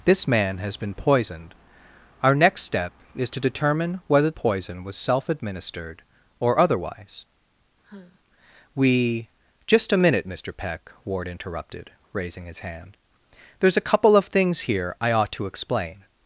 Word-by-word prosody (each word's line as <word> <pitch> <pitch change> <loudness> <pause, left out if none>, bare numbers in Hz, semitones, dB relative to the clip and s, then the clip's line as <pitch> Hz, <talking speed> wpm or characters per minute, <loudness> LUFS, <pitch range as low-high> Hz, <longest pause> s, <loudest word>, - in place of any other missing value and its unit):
"This 185 -1 +3
man 105 -7 +1
has 100 +2 -6
been 100 -3 -8
poisoned. 95 - +1 0.7
Our 135 +1 +6
next 175 +6 +4
step 90 0 -2 0.2
is 125 -2 -2
to 135 - -3
determine 155 +7 -1
whether 145 +2 +4
poison 95 - -4
was 100 0 -5
self 130 +1 +4
administered 90 - -4 0.3
or 120 +5 +1
otherwise. 175 - -1 1.5
We..." 125 -4 +1 0.4
"Just 225 0 +4
a 200 - +4
minute, 175 - +3
Mister 90 -3 -8
Peck," - - -10
Ward 95 -2 -6
interrupted, 90 -1 -12 0.2
raising 90 0 -6
his 85 -1 -14
hand. 85 +4 -13 0.6
"There's 190 -1 +4
a 210 - 0
couple 215 0 +6
of 200 -2 +4
things 180 -4 +2
here 90 -2 -3
I 120 0 +1
ought 110 -2 +1
to 105 - -6
explain." 95 -2 -4
115 Hz, 145 wpm, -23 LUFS, 95-155 Hz, 1.5 s, Our